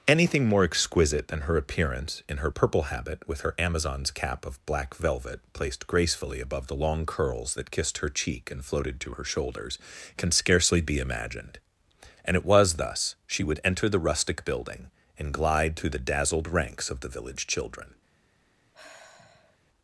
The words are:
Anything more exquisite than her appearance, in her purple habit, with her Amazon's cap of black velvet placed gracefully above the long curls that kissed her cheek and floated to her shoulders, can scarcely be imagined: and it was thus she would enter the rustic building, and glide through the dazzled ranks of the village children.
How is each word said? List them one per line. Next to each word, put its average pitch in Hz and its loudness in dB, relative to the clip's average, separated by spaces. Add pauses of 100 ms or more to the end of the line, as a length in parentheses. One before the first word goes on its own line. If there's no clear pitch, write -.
Anything 151 6
more 101 8
exquisite 76 4
than 80 -4
her 78 0
appearance, 73 -2
in 76 -6
her 76 0
purple - 2
habit, 76 -6
with - -4
her - -2
Amazon's 78 -2
cap 65 -6
of - -12
black 73 -4
velvet 64 -4 (120)
placed - -6
gracefully 78 0
above 65 -6
the 69 -4
long 78 0
curls 64 -2
that - -10
kissed - -4
her 76 -4
cheek - -6
and 67 -8
floated 65 -4
to - -8
her - -10
shoulders, 64 -6 (360)
can - 0
scarcely 87 6
be 73 0
imagined: 60 -6 (680)
and 85 2
it - 2
was 98 8
thus - -4 (100)
she - -2
would 78 0
enter 98 2
the 98 2
rustic - 0
building, 62 -6 (260)
and 73 -4
glide 78 2
through 80 -2
the 65 -4
dazzled 73 0
ranks 80 -2
of 64 -6
the 71 -8
village - -10
children. - -6 (1900)